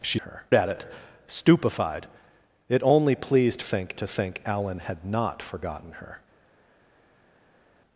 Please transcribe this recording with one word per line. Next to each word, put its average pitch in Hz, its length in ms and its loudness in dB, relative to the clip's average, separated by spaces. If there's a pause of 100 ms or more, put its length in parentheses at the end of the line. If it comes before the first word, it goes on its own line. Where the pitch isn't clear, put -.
She - 180 -2
her - 380 -8
at 98 140 4
it, - 180 -6 (420)
stupefied. 110 760 2 (640)
It 123 160 2
only 143 320 6
pleased 127 460 2
think 92 340 -4
to 101 140 -6
think 92 380 -4
Alan 101 340 -4
had 85 260 -10
not 104 380 -2
forgotten 82 500 -10
her. - 280 -16 (1800)